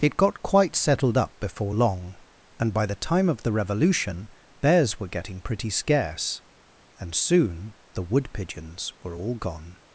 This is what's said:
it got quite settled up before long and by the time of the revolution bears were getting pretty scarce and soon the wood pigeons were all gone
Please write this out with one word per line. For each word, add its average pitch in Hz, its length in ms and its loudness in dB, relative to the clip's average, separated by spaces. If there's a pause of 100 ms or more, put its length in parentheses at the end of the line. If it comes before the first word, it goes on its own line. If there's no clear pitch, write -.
it 147 160 2
got 196 240 2
quite 196 340 4
settled 131 400 2
up 120 240 0
before 101 360 -4
long 95 420 0 (420)
and 113 140 0
by 107 140 2
the 98 100 -2
time 185 320 2
of 139 140 0
the 113 100 0
revolution 104 760 0 (320)
bears 151 380 4
were 98 80 -6
getting 92 340 -8
pretty 110 300 -4
scarce - 720 -2 (580)
and 87 160 -8
soon 107 580 0 (200)
the 95 100 -6
wood 123 280 0
pigeons 82 720 -10
were 87 140 -10
all 101 220 -4
gone 85 440 -8 (140)